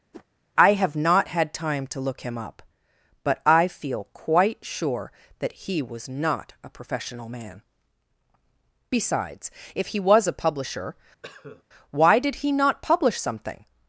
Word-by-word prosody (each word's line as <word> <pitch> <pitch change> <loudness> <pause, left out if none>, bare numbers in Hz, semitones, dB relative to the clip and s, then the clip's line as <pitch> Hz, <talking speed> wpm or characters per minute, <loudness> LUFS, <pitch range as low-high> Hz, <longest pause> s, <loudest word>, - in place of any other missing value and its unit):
I 205 - +9
have 190 -6 0
not 170 +6 +3
had 165 -3 -1
time 150 -4 -3
to 135 - -6
look 135 -1 -5
him 120 -1 -7
up, 110 -3 -10 0.6
But - - -1
I 165 +2 +7
feel 145 -7 -7
quite 180 +7 +1
sure - - -4 0.3
That - - -4
he 180 - -4
was 115 0 -10
not 150 +4 -3
a - - -16
professional 120 -1 -8
man. 115 -3 -12 1.3
Besides, 230 -4 -2 0.2
If - - -3
he 210 - -3
was 200 +2 +6
a 175 - -3
publisher, 145 -5 -3 1.0
Why 160 +9 +6
did 285 +2 -2
he 290 0 -2
not 280 0 +2
publish 310 - +2
something? 110 -2 -6
160 Hz, 145 wpm, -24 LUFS, 135-205 Hz, 1.3 s, I